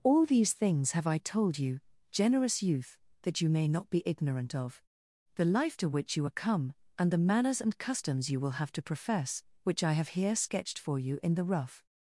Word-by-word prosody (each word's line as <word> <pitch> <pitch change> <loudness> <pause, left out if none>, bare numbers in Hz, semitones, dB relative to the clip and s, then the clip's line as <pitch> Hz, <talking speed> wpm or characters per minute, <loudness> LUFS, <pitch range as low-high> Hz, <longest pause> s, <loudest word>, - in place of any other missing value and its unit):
"All 290 +6 +7
these 240 -9 +5
things 155 -11 +2
have 170 -1 -1
I 160 -1 +2
told 190 -4 0
you, 130 -1 -2 0.3
generous 235 +1 +3
youth, 150 -9 -1 0.2
that 175 -2 -2
you 165 -3 +2
may 155 0 +3
not 170 +7 -1
be 175 -2 +1
ignorant 140 -6 -2
of 125 -2 -6 0.5
the 175 - +2
life 255 - +2
to 180 - 0
which 145 +1 -2
you 150 - +1
are 145 - -1
come, 150 -7 -1 0.2
and 180 -1 +3
the 180 - +3
manners 235 +9 +3
and 220 -3 -1
customs 150 - -2
you 135 -2 -1
will 140 0 -2
have 150 +1 -4
to 160 - -4
profess, 155 - -3 0.2
which 180 -1 0
I 160 - +3
have 160 0 0
here 195 +5 0
sketched 195 -3 -1
for 145 -3 -3
you 135 +2 -3
in 170 -1 +2
the 180 +1 0
rough. 170 -9 -3
170 Hz, 215 wpm, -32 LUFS, 145-205 Hz, 0.5 s, All